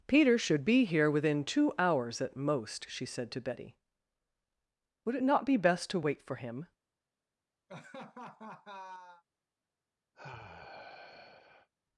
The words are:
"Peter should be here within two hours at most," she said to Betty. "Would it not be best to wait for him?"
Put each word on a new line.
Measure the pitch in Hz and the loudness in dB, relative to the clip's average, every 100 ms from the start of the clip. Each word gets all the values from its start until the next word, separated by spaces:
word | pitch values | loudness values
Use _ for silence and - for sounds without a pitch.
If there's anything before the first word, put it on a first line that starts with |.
| - | 4
"Peter | 285 277 233 | 6 6 4
should | - 151 | 4 2
be | 135 254 | 4 4
here | 220 160 151 | 4 4 4
within | 147 151 147 | 4 2 2
two | 143 294 294 - | 0 2 2 2
hours | 180 147 120 117 | 2 2 0 -4
at | 135 | -6
most," | 131 143 147 107 - - | -2 0 0 -2 -12 -12
she | - | -10
said | 127 - 120 | -8 -6 -8
to | 131 | -6
Betty. | - - - _ _ _ _ _ _ _ _ _ _ _ _ _ | -8 -8 -12 _ _ _ _ _ _ _ _ _ _ _ _ _
"Would | - | -6
it | 254 | -2
not | 262 285 - | 2 2 4
be | 262 | 4
best | 175 175 - | 4 2 -2
to | 185 | -2
wait | 151 - | -2 -4
for | - 127 | -8 -10
him?" | 123 120 170 _ _ _ _ _ _ _ _ _ _ 185 - 269 220 247 233 - 220 - 208 196 190 185 180 175 _ _ _ _ _ _ _ _ _ _ - 117 104 82 - - - - - - - - - - _ _ _ | -8 -10 -14 _ _ _ _ _ _ _ _ _ _ -20 -16 -16 -16 -16 -18 -16 -18 -18 -18 -16 -14 -16 -18 -20 _ _ _ _ _ _ _ _ _ _ -14 -14 -16 -18 -18 -16 -18 -18 -20 -20 -20 -20 -20 -20 _ _ _